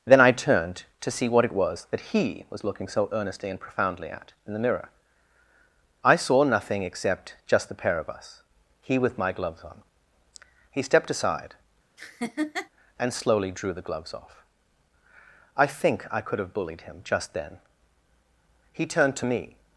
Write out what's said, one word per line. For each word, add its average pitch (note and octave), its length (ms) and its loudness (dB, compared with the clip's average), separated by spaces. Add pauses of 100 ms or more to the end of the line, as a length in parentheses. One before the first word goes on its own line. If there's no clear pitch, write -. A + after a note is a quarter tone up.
Then C3 160 10
I B2+ 100 10
turned, F#2 540 0 (160)
to C3 100 -6
see - 160 -4
what A#2 180 6
it A2+ 80 -6
was F2 360 -2
that - 220 -6
he E3 400 0
was G#2 120 -10
looking G2 240 -6
so G#2 240 -2
earnestly G2+ 380 -6
and F#2+ 100 -8
profoundly F2+ 480 -4
at - 260 -14 (120)
in G#2 80 -8
the G#2+ 60 -4
mirror. A2+ 320 -2 (1120)
I C3 120 8
saw C#3 280 4
nothing G#2 400 0
except - 500 -4 (140)
just - 220 2
the G2+ 60 -12
pair F2+ 220 -2
of D#2 100 -6
us, - 360 -18 (400)
he C3 160 0
with B2 180 0
my F#2 140 -2
gloves F2 320 -8
on. D#2 140 -18 (920)
He C#3 140 -4
stepped D#3+ 260 4
aside, F2+ 460 -2 (1400)
and B2 140 -2
slowly G#2 380 0
drew F#2 220 -6
the F2 100 -10
gloves D#2+ 320 -8
off. - 300 -20 (1120)
I C#3 100 6
think C#3 460 0
I A2 80 -2
could - 180 -4
have F#2+ 160 -8
bullied E2 280 -6
him D#2 200 -16
just - 320 -4
then. D#2+ 240 -8 (1120)
He D#3+ 160 -4
turned C#3+ 300 2
to - 100 -4
me. B2 340 -4 (180)